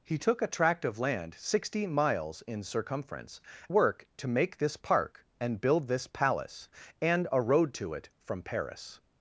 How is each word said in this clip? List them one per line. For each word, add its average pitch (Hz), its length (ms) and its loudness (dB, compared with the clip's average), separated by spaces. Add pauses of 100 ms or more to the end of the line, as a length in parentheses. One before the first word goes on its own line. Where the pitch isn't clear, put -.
He 160 140 -2
took 233 240 2
a 208 60 2
tract 170 360 2
of 110 140 -2
land 107 380 -2
sixty - 500 -2
miles 135 640 0
in 107 160 -6
circumference 113 760 -6 (280)
work 165 380 2 (120)
to - 100 -6
make 131 300 0
this 147 180 0
park - 500 0 (140)
and 120 220 -2
build 139 280 2
this 127 180 -2
palace - 640 -2 (340)
and 170 280 2
a 131 120 4
road 139 320 4
to 87 180 -6
it 73 240 -10
from 95 240 -6
Paris. - 580 -8 (220)